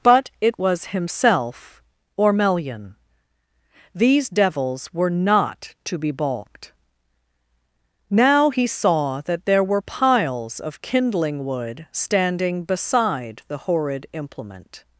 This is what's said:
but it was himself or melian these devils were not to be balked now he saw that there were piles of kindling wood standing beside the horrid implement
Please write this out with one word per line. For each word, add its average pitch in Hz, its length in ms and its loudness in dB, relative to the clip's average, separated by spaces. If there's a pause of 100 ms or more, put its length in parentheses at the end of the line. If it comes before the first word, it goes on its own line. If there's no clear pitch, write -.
but 247 360 6
it 226 180 2
was 185 280 0
himself 175 960 -2 (340)
or 208 160 4
melian 156 640 -2 (960)
these 262 360 2
devils 151 640 0
were 175 160 0
not 180 680 0 (100)
to 175 120 -6
be 151 140 -2
balked 131 600 -6 (1400)
now 285 400 4
he 247 180 0
saw 147 540 0
that 170 240 -4
there 196 180 4
were 202 180 0
piles 156 800 0
of - 220 -10
kindling 170 640 -2
wood 127 480 -6
standing 180 720 -2
beside 165 840 -2
the 143 100 -8
horrid 143 540 -2
implement 110 760 -12 (140)